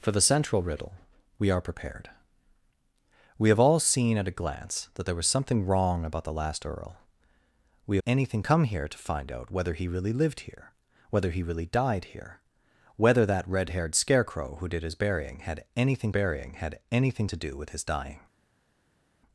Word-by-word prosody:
For 110 Hz, -, +1 dB
the 105 Hz, -1 st, +1 dB
central 140 Hz, -4 st, +5 dB
riddle 85 Hz, +2 st, -7 dB, 0.4 s
we 100 Hz, -2 st, +2 dB
are 90 Hz, -1 st, +1 dB
prepared; 90 Hz, -1 st, -11 dB, 1.3 s
we 110 Hz, 0 st, +4 dB
have 110 Hz, -, +7 dB
all 150 Hz, +7 st, +8 dB
seen 120 Hz, -7 st, +4 dB
at 100 Hz, -2 st, -2 dB
a 90 Hz, -, -6 dB
glance -, -, -5 dB
that 95 Hz, -, -7 dB
there 90 Hz, -, -1 dB
was 85 Hz, -1 st, +1 dB
something 135 Hz, -5 st, +2 dB
wrong 90 Hz, -3 st, +1 dB
about 80 Hz, 0 st, -6 dB
the 80 Hz, -, -7 dB
last 75 Hz, 0 st, -5 dB
earl. -, -, -10 dB, 0.9 s
We 100 Hz, -, 0 dB
anything 120 Hz, -3 st, +1 dB
come 155 Hz, +2 st, +5 dB
here 90 Hz, -, -4 dB
to -, -, -13 dB
find -, -, -5 dB
out -, -, -11 dB
whether 90 Hz, -3 st, -3 dB
he 90 Hz, +3 st, -5 dB
really 90 Hz, +4 st, -3 dB
lived 140 Hz, 0 st, 0 dB
here, -, -, -18 dB, 0.4 s
whether 100 Hz, -4 st, +1 dB
he 90 Hz, +2 st, -4 dB
really 85 Hz, -1 st, -5 dB
died 120 Hz, -1 st, -1 dB
here, -, -, -16 dB, 0.6 s
whether 115 Hz, +1 st, +6 dB
that 95 Hz, -3 st, -1 dB
red 95 Hz, -1 st, -1 dB
haired 85 Hz, -2 st, -4 dB
scarecrow 70 Hz, -, +2 dB
who 90 Hz, -, -6 dB
did 85 Hz, -1 st, -5 dB
his 80 Hz, 0 st, -6 dB
burying 100 Hz, -3 st, -2 dB
had -, -, -8 dB
anything 120 Hz, -3 st, +1 dB
burying 100 Hz, -3 st, -2 dB
had -, -, -8 dB
anything 120 Hz, -3 st, +2 dB
to 95 Hz, -, -6 dB
do 70 Hz, -4 st, -8 dB
with 75 Hz, +1 st, -11 dB
his -, -, -5 dB
dying. -, -, -6 dB
95 Hz, 185 wpm, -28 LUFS, 85-115 Hz, 1.3 s, all